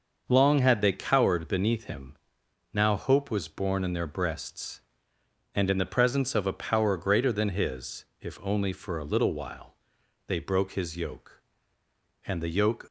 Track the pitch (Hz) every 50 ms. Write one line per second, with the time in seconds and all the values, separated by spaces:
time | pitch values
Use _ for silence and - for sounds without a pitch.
0 | _ _ _ _ _ - 127 131 135 143 151 143 127 131 123 104 101 101 92 -
1 | - - 135 135 123 98 90 85 80 73 98 92 98 110 117 110 - - 78 69
2 | 67 67 - _ _ _ _ _ _ _ _ _ _ _ - 104 107 107 104 -
3 | - - 135 143 139 - 117 101 82 - _ - 98 95 95 98 92 90 87 85
4 | 85 78 78 92 90 85 78 - - - _ - - - - - _ _ _ _
5 | _ _ _ _ _ _ _ _ _ _ _ 104 98 92 98 95 92 - - 127
6 | 123 123 123 139 131 - - 110 92 95 92 - - - 113 110 110 104 98 82
7 | - 98 101 113 127 131 107 104 107 101 87 98 90 73 65 62 64 - - -
8 | - _ _ _ - 90 82 - - 98 104 104 98 98 90 - - - 85 80
9 | 76 73 101 117 123 101 80 73 69 60 - - - - _ _ _ _ _ _
10 | _ _ _ _ _ - 98 85 78 - 95 92 98 95 - 98 90 82 80 85
11 | 82 73 69 - _ - - _ _ _ _ _ _ _ _ _ _ _ _ _
12 | _ _ _ _ _ - 95 85 82 85 82 95 104 107 120 - - -